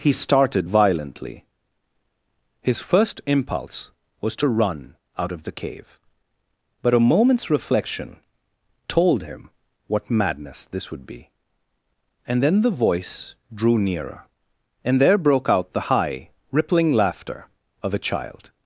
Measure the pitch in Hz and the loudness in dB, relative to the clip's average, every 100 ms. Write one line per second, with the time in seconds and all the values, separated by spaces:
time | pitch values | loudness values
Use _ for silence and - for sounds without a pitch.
0 | 151 - - 139 131 98 87 107 104 85 | 2 2 2 4 4 0 2 4 4 2
1 | 73 - 60 58 _ _ _ _ _ _ | -4 -10 -12 -14 _ _ _ _ _ _
2 | _ _ _ _ _ _ - 120 - 185 | _ _ _ _ _ _ -2 -2 2 2
3 | 220 - - 143 131 76 64 - - _ | 2 -4 -2 0 0 -6 -6 -12 -14 _
4 | _ _ 110 - 143 113 104 76 67 78 | _ _ -6 -2 0 2 0 -2 -12 _
5 | _ - 87 85 78 - 78 58 - _ | _ -8 -6 -6 -10 -10 -10 -10 -20 _
6 | _ _ _ _ _ _ _ _ 120 120 | _ _ _ _ _ _ _ _ 2 4
7 | 117 170 254 247 - 147 - 117 - - | 4 4 4 2 0 -2 0 -2 -2 -10
8 | 73 - _ _ _ _ _ _ - - | -12 -16 _ _ _ _ _ _ -2 2
9 | 180 117 76 71 - _ _ _ _ 107 | 2 0 -4 -14 -16 _ _ _ _ -4
10 | - 113 95 73 71 - - 92 - 69 | 0 0 0 -2 -10 -12 -8 -8 -8 -12
11 | 65 120 - _ _ _ _ _ _ _ | -12 -16 -18 _ _ _ _ _ _ _
12 | _ _ - 123 139 202 233 151 110 87 | _ _ -4 0 2 2 0 2 0 0
13 | - - - _ _ 107 117 117 98 85 | -4 -12 -16 _ _ -2 2 2 0 -2
14 | 67 - - _ _ _ _ _ 123 131 | -6 -14 -20 _ _ _ _ _ -2 2
15 | 143 202 147 135 127 98 90 - - 127 | 4 4 2 0 2 0 0 -8 -2 0
16 | 82 65 80 _ _ 139 - 170 165 120 | 0 -6 -12 _ _ -4 0 2 2 2
17 | 98 - - - - _ _ _ 98 95 | 2 -2 -12 -12 -14 _ _ _ -4 -4
18 | - 78 60 - - _ | -4 -6 -8 -14 -20 _